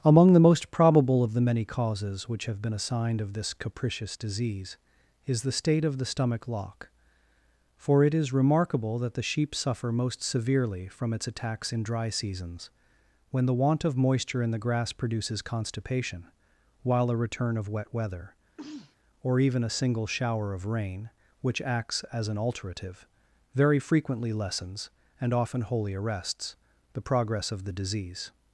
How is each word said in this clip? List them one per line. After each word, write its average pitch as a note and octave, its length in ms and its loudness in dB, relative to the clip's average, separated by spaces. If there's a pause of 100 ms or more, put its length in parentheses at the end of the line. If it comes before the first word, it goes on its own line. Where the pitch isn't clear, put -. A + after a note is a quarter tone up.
Among E3 300 10
the E3+ 60 10
most E3 320 6
probable C3 520 6
of A2 100 0
the A#2+ 80 2
many A#2 220 2
causes G#2 640 -4
which A2+ 200 -6
have G2+ 160 -6
been A2+ 100 -2
assigned A#2 480 -2
of G2+ 140 -6
this G#2+ 180 -6
capricious - 640 -6
disease G#2 600 -6 (480)
is A#2+ 160 -2
the C3+ 100 -2
state D#3 320 0
of C#3 140 -2
the C3 80 -4
stomach; A#2+ 420 -2
lock G2 400 -8 (880)
for C#3+ 260 4
it D3 120 6
is D3+ 180 0
remarkable C3+ 680 2
that A#2+ 160 -4
the B2 80 -4
sheep - 320 -2
suffer A#2+ 380 -4
most B2 300 -2
severely A#2 680 -2
from A#2 240 -4
its A2 160 -4
attacks A2 420 -8
in A2+ 120 -2
dry A2+ 260 -2
seasons, F#2 640 -8 (600)
when C3 140 0
the B2+ 80 2
want C#3 320 2
of D3 140 0
moisture C3 440 2
in A#2 100 0
the A#2 60 -2
grass A#2 360 -2
produces A2 480 -4
constipation; A2 840 -6 (540)
while B2 280 2
a A#2 60 0
return A#2 420 -2
of G2+ 100 -4
wet G#2+ 240 -6
weather, G2+ 420 -6 (880)
or B2+ 180 0
even B2+ 220 2
a A2+ 80 -2
single A#2 340 0
shower G#2+ 480 -2
of F#2 140 -8
rain, G#2 420 -4 (320)
which B2 220 -2
acts - 500 -4
as A2+ 160 -4
an G#2+ 80 -4
alterative, G2 680 -6 (480)
very C#3+ 240 4
frequently B2+ 540 0
lessens, G2 580 -6 (280)
and A#2+ 140 0
often A#2+ 300 0
wholly G#2 320 -2
arrests, G2+ 600 -6 (380)
the A2+ 80 -6
progress A2+ 500 0
of F#2+ 140 -8
the G2 80 -6
disease. F#2+ 580 -6 (240)